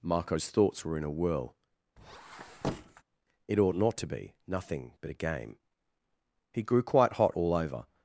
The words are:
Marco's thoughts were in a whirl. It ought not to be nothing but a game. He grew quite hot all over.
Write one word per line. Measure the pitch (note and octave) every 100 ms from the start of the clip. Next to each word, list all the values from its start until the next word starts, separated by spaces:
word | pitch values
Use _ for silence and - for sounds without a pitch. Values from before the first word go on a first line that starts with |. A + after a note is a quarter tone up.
Marco's | F2 E2+ E2+ E2 -
thoughts | - G2+ -
were | D#2+ D#2+
in |
a | D2+
whirl. | D2+ F2 D#2 A#1+ _ _ _ _ - - - - - - - - - - - _ _ _ _ -
It | G#2
ought | F#2+
not | F2 A2 -
to | F2+
be | B1+ G1+ _ -
nothing | F#2 - D2+ B1 _
but | -
a |
game. | - D#2+ D2+ A1 G#1+ _ _ _ _ _ _ _ _ _
He | -
grew | G#2+ B2
quite | B2 C#3 A#2+
hot | - G#2+
all | E2+ E2+
over. | E2+ D#2 B1 - _